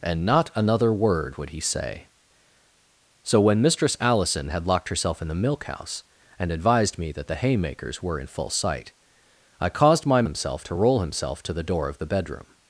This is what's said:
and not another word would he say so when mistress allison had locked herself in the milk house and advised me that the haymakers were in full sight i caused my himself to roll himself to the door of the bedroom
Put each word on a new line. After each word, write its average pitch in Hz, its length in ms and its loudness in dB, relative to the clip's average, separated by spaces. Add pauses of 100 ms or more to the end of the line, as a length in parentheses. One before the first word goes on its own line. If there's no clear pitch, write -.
and 85 240 -2
not 139 300 2
another 110 380 4
word 87 440 0
would 73 140 -8
he 78 80 -10
say - 480 -6 (1160)
so - 160 4
when 104 220 6
mistress 156 380 2
allison 95 500 0
had 85 160 -4
locked 90 240 0
herself 85 320 -2
in 82 60 -6
the 78 80 -4
milk 123 300 -2
house - 380 -10 (380)
and 85 100 -2
advised 104 460 2
me 82 140 -4
that 76 160 -8
the 80 80 -4
haymakers 90 680 -2
were 82 180 -4
in 67 60 -8
full - 240 -8
sight - 440 -4 (680)
i 90 100 0
caused 156 380 4
my 127 160 4
himself 76 420 -4
to - 120 -8
roll 113 260 4
himself 71 440 -4
to 82 100 -6
the 80 100 -4
door 78 260 -2
of 73 80 -10
the - 80 -6
bedroom 82 400 -4 (240)